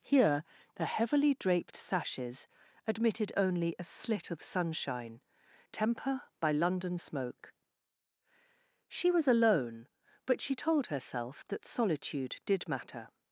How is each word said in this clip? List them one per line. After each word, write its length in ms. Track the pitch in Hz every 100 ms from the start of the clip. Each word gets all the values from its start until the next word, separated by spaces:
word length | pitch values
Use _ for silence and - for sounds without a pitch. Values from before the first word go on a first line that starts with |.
Here 420 | - 285 185 147 - - _
the 100 | -
heavily 500 | 156 - 226 294 294
draped 400 | 269 190 180 -
sashes 720 | - - 185 - - 123 127 - _ _ _ -
admitted 440 | 214 226 - 208 -
only 380 | 190 180 170 -
a 60 |
slit 480 | 175 - - 208 -
of 120 | 160
sunshine, 800 | - 196 170 160 - 123 117 113 _ _ _ - _
temper 520 | - 220 233 269 262 - _
by 120 | 156
London 460 | 147 175 185 180
smoke. 580 | 175 - 147 127 - - _ _ _ _ _ _ _ _ _ _ _ _ _ _
She 220 | - 359
was 180 | 349 285
alone, 600 | 233 226 175 120 113 117 _ _ _
but 160 | - 262
she 140 | -
told 320 | 262 311 320 -
herself 600 | 139 - 127 120 - -
that 180 | 190 -
solitude 680 | - 220 151 - 147 127 - -
did 220 | 190 175
matter. 400 | 135 - 127 113 _ _